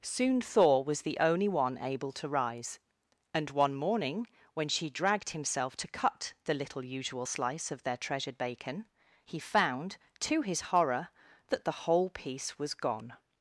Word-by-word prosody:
Soon 255 Hz, 0 st, +2 dB
Thor 135 Hz, -, +7 dB
was 150 Hz, +1 st, -2 dB
the 155 Hz, -, -3 dB
only 170 Hz, +5 st, +5 dB
one 130 Hz, -9 st, +1 dB
able 135 Hz, +2 st, -4 dB
to 155 Hz, -, -6 dB
rise, 120 Hz, -5 st, -2 dB, 0.5 s
and 155 Hz, -3 st, 0 dB
one 140 Hz, 0 st, +3 dB
morning 215 Hz, +8 st, -1 dB, 0.3 s
when 155 Hz, -1 st, -1 dB
she 155 Hz, +2 st, +1 dB
dragged 195 Hz, +9 st, +1 dB
himself 145 Hz, -5 st, -1 dB
to -, -, -4 dB
cut -, -, -1 dB
the 160 Hz, -, +2 dB
little 140 Hz, -2 st, -6 dB
usual 130 Hz, -1 st, -5 dB
slice 125 Hz, +6 st, -2 dB
of 140 Hz, -4 st, -8 dB
their 125 Hz, -, -2 dB
treasured 135 Hz, -1 st, -4 dB
bacon 125 Hz, -, -6 dB, 0.4 s
he 165 Hz, -, -8 dB
found, 180 Hz, -1 st, +2 dB, 0.2 s
to 310 Hz, +1 st, +3 dB
his 175 Hz, -, -1 dB
horror, 165 Hz, -9 st, +3 dB, 0.4 s
that -, -, -1 dB
the -, -, -3 dB
whole 175 Hz, +3 st, +4 dB
piece 135 Hz, -6 st, -7 dB
was 145 Hz, +1 st, -3 dB
gone. 115 Hz, +1 st, -4 dB
145 Hz, 165 wpm, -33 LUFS, 130-175 Hz, 0.5 s, Thor